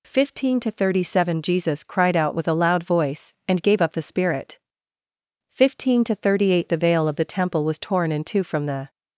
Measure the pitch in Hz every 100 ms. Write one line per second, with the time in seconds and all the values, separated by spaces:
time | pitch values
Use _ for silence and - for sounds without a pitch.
0 | _ 262 277 - 262 254 233 - 190 185
1 | 180 190 175 165 156 180 170 147 - -
2 | 180 175 151 160 165 160 170 175 170 175
3 | 143 151 - _ - 180 202 208 165 -
4 | - - 180 139 - - _ _ _ _
5 | _ _ _ _ _ - 269 - 262 247
6 | 233 208 202 196 196 180 - 160 170 165
7 | 156 147 156 - 180 160 151 156 - 185
8 | 165 151 156 202 180 151 147 139 135 _
9 | _